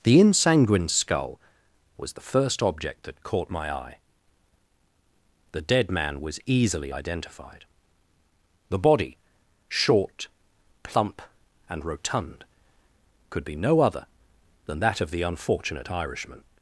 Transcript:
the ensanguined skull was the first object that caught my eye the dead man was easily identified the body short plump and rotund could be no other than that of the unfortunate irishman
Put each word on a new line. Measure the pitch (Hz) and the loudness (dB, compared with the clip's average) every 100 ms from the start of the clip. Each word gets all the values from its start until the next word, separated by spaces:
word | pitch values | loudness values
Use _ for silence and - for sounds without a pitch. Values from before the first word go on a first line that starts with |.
the | 113 143 | 8 8
ensanguined | 208 190 170 160 117 98 82 | 8 6 4 6 6 4 2
skull | - - 78 65 - _ _ _ _ _ | -2 0 -2 -4 -12 _ _ _ _ _
was | - - | -14 -14
the | - - | -14 -2
first | 131 135 - | 0 0 0
object | 104 78 76 - | -2 -2 -10 -10
that | - - | -18 -16
caught | - 98 82 | -6 -4 -4
my | 87 76 | -6 -6
eye | 69 64 - _ _ _ _ _ _ _ _ _ _ _ _ _ _ _ | -8 -10 -18 _ _ _ _ _ _ _ _ _ _ _ _ _ _ _
the | 78 | -10
dead | 76 127 110 | 0 0 2
man | 90 73 69 | -2 -2 -6
was | 78 - - | -8 -8 -2
easily | 127 113 85 69 | 2 2 0 -6
identified | 69 80 85 - - - - - _ _ _ _ _ _ _ _ _ _ | -8 -6 -8 -8 -16 -20 -20 -20 _ _ _ _ _ _ _ _ _ _
the | 98 | 2
body | 151 147 71 - _ _ _ _ _ | 4 4 0 -10 _ _ _ _ _
short | - - 110 95 - - _ _ _ _ _ | -2 4 2 2 -10 -16 _ _ _ _ _
plump | - 117 104 - - _ _ _ _ | -2 0 0 -6 -20 _ _ _ _
and | 82 | -10
rotund | 80 76 - 123 78 - - _ _ _ _ _ _ _ _ | -8 -8 -4 -6 -6 -16 -20 _ _ _ _ _ _ _ _
could | - | -10
be | 71 76 | -8 -4
no | 107 160 | 0 2
other | 127 65 - _ _ _ _ _ | 2 0 -16 _ _ _ _ _
than | - 78 | -10 0
that | 110 107 | 0 0
of | 82 | -4
the | 85 | -2
unfortunate | 87 87 - 92 - 73 - | -4 -4 -4 -4 -4 -10 -8
irishman | 90 76 - - 67 _ _ | -6 -6 -8 -14 -18 _ _